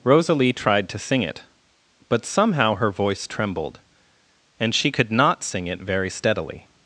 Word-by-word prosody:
Rosalie 140 -2 +4
tried 100 -5 +1
to - - -7
sing - - 0
it; - - -6 0.7
but 120 -1 0
somehow 165 - +2
her 105 +1 0
voice 100 +1 -2
trembled, 105 -4 -5 0.8
and 110 +1 0
she 150 - +3
could 130 -6 0
not 110 - +3
sing 90 - -4
it 90 0 -6
very 95 0 -2
steadily. - - -3
110 Hz, 160 wpm, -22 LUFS, 100-130 Hz, 0.8 s, Rosalie